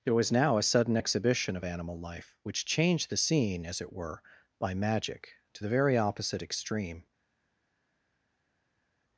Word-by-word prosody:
There 120 -4 +2
was 115 0 +3
now 125 +1 +4
a 105 - +2
sudden 120 -1 +4
exhibition 120 -3 +1
of 90 - -8
animal 85 -1 -7
life, 85 +1 -13
which - - -3
changed 165 0 +2
the - - -4
scene, 100 - +2
as 90 - -5
it - - -10
were, - - -10 0.4
by 95 - -2
magic, 105 +3 -3 0.2
to 105 - -13
the 105 - -5
very 135 +1 +4
opposite 105 -3 -1
extreme. 90 -6 -5
110 Hz, 150 wpm, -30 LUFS, 90-120 Hz, 0.4 s, now